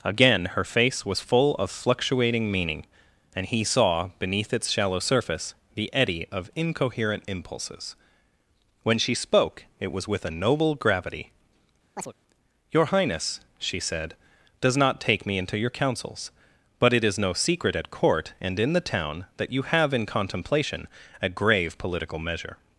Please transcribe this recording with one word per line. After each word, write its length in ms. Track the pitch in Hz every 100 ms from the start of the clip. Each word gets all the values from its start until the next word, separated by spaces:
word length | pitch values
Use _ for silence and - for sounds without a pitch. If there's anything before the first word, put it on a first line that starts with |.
Again 420 | 95 104 127 101 87
her 80 | -
face 420 | 90 117 123 -
was 140 | 101 95
full 360 | - 123 143
of 140 | - 95
fluctuating 800 | - 123 123 - 127 120 117 110
meaning; 360 | 95 85 76 - _ _ _ _
and 100 | 95
he 180 | 95 117
saw, 460 | 110 135 101 82 87 -
beneath 340 | 92 101 110
its 200 | 117 -
shallow 280 | - 101 92
surface, 540 | - 127 - 80 - - _
the 180 | - 107
eddy 340 | 139 127 82 -
of 180 | 98 87
incoherent 680 | - 165 156 131 - 110 104 -
impulses. 680 | 90 - - - - - - _ _ _ _ _ _ _ _
When 140 | 110 113
she 160 | -
spoke, 520 | 120 - 208 87 - - _
it 120 | 98
was 160 | 92 98
with 180 | 101
a 60 | 87
noble 420 | 80 101 151 160
gravity. 600 | 143 110 92 - - - _ _ _ _ _ _ - - - _ _ _ _ _
"Your 140 | 156 156
Highness," 540 | 190 165 80 - - _ _
she 240 | - 92
said, 360 | - 82 78 - _ _ _ _
"does 160 | 131 131
not 240 | 135 -
take 240 | - 104
me 140 | 107 98
into 180 | 90 107
your 140 | 120
counsels; 600 | - 139 117 - 110 - _ _ _ _ _
but 140 | 120
it 120 | 120
is 140 | 107 98
no 140 | 95
secret 420 | 87 - 170 107
at 140 | 85 -
court 460 | - 160 82 - -
and 200 | 92 92
in 160 | 120
the 80 | 175
town 420 | - 98 76 78 92 -
that 120 | -
you 120 | 131
have 320 | - 165 151
in 100 | 131
contemplation 800 | 104 113 98 92 - 151 - - - - - -
a 80 | 95
grave 480 | 92 104 104 82 -
political 400 | 95 87 80 80
measure." 400 | 82 82 - - _